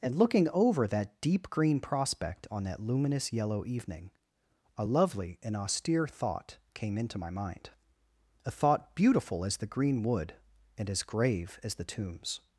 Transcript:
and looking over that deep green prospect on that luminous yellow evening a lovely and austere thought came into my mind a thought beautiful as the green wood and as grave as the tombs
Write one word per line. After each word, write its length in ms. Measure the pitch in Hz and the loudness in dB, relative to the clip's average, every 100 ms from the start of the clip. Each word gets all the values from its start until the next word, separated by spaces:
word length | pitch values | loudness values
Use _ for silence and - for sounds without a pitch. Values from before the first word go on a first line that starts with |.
and 140 | 127 | -2
looking 340 | 147 233 220 165 | 4 6 6 4
over 380 | 180 240 170 107 | 4 4 4 2
that 340 | 107 101 _ | 2 -2 _
deep 280 | 147 185 - | 0 0 0
green 300 | - 156 139 | 2 4 2
prospect 680 | - 139 135 - 82 95 - | 0 -2 0 -2 -6 -6 -6
on 140 | 104 | -4
that 160 | 95 82 | -4 -4
luminous 520 | 110 131 143 143 - | -2 0 0 0 -2
yellow 320 | 113 107 107 | -2 0 -2
evening 440 | - 123 101 82 90 _ _ _ _ _ _ | -2 -6 -6 -10 -12 _ _ _ _ _ _
a 80 | - | -4
lovely 560 | 107 135 185 101 87 87 | 2 4 4 0 -6 -8
and 140 | 113 104 | -6 -4
austere 520 | 98 - - 165 156 | -2 -4 0 0 0
thought 500 | - 113 - - - _ | -4 -4 -4 -8 -20 _
came 240 | - 110 101 | -8 -4 -2
into 220 | 117 101 | -4 -6
my 100 | 85 | -6
mind 420 | 92 101 - - _ _ _ _ _ _ _ 127 | -6 -6 -8 -16 _ _ _ _ _ _ _ -10
a 40 | |
thought 460 | - 147 147 - - | 0 2 2 0 2
beautiful 480 | 220 226 - 85 | 4 4 0 -4
as 140 | 95 - | -2 -4
the 80 | 101 | -4
green 360 | - 139 131 | 0 2 2
wood 340 | 110 110 78 - _ _ _ - | 2 0 -2 -10 _ _ _ -8
and 120 | 101 | -4
as 120 | 95 | -4
grave 580 | - 107 127 95 85 - | -4 0 2 2 -4 -10
as 120 | 110 | -10
the 100 | - | -8
tombs 560 | 82 - 95 87 - - _ | -8 -6 -6 -8 -10 -12 _